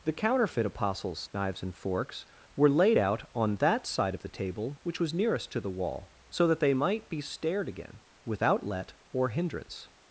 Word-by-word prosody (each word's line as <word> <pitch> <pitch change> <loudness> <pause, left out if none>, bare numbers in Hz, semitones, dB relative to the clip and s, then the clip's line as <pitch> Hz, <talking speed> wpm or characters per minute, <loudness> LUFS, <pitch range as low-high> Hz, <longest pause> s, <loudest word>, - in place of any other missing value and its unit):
The 155 - 0
counterfeit 220 - +2
apostles' 100 -1 -3
knives 95 -3 -3
and 95 -1 -6
forks 95 -1 -4 0.3
were 145 +1 +7
laid 180 +10 +6
out 100 +3 +1
on 110 -3 +2
that - - +3
side - - 0
of - - -8
the - - -9
table 105 +9 -5
which 175 0 -4
was 165 -3 0
nearest 210 +7 0
to 120 - -2
the 100 - -4
wall, 90 -1 -5 0.2
so 175 - +3
that 165 -1 +3
they 145 -3 +5
might 190 +12 0
be 160 -4 -4
stared 165 +6 -2
again, - - -11 0.2
without - - +2
let 95 -2 -5 0.2
or 130 0 +1
hindrance. 170 +8 -5
140 Hz, 190 wpm, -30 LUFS, -, 0.3 s, were